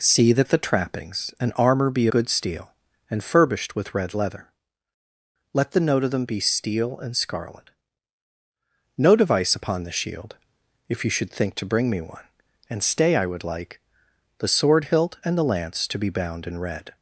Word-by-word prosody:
"See 120 -1 +7
that 135 +1 +2
the - - +4
trappings - - -3
and 120 -3 -2
armor 130 +2 +4
be 125 -3 +1
good 115 +1 +1
steel - - -2 0.4
and 105 -2 -4
furbished 165 +3 +3
with 105 -2 -6
red 95 -2 -3
leather: 100 -1 -5 1.0
let 140 0 0
the 185 - +3
note 140 -5 +2
of 130 - 0
them 130 -1 -2
be 110 -5 -5
steel 115 +6 0
and 125 -2 -9
scarlet. - - -4 1.3
No 195 +7 +8
device 175 - +3
upon 90 -4 -5
the 85 - -12
shield, - - -6 0.5
if - - -3
you - - 0
should - - -1
think 100 -2 -3
to 95 +1 -6
bring 115 +3 +2
me 95 -8 -2
one; 80 - -16 0.4
and 105 -5 -4
stay, 160 - +3
I 95 - +1
would 90 -1 -7
like 85 +1 -9 0.6
the - - -3
sword 155 +1 +5
hilt 165 +3 +1
and 170 0 -1
the 155 -5 +2
lance 85 -5 -2
to - - -4
be 100 -1 -2
bound 85 -2 -6
in 85 0 -8
red. 85 -3 -9
115 Hz, 185 wpm, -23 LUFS, 95-135 Hz, 1.3 s, No